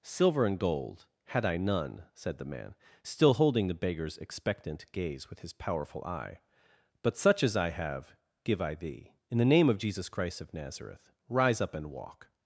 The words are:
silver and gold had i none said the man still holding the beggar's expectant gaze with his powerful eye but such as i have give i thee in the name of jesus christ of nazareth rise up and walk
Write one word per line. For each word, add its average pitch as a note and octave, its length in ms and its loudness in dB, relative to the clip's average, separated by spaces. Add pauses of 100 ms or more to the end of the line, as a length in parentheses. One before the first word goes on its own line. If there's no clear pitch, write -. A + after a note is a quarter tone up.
silver D#3 420 2
and G2 140 0
gold D#2+ 480 -2 (180)
had A#2 200 -2
i F2 100 2
none E2+ 480 -2 (100)
said D#2+ 260 -8
the C2+ 60 -8
man B1 300 -12 (280)
still C#3+ 320 6
holding A#2+ 320 4
the F2+ 60 0
beggar's E2 440 -4
expectant - 760 -6
gaze D#2 380 -6
with - 100 -16
his F2 140 -14
powerful - 500 -6
eye B1+ 360 -10 (640)
but A#2 140 0
such G3 260 4
as G#2+ 140 2
i F2 140 2
have D#2 460 -6 (280)
give G2+ 180 0
i D#2 120 -2
thee D#2 420 -10 (160)
in A#2+ 80 -2
the A#2 80 6
name D3+ 240 8
of G#2 80 2
jesus F#2+ 320 -6
christ F2+ 300 -4
of D#2 140 -12
nazareth D2 580 -12 (180)
rise B2 320 2
up F#2 140 -2
and D2+ 160 -8
walk - 380 -16 (160)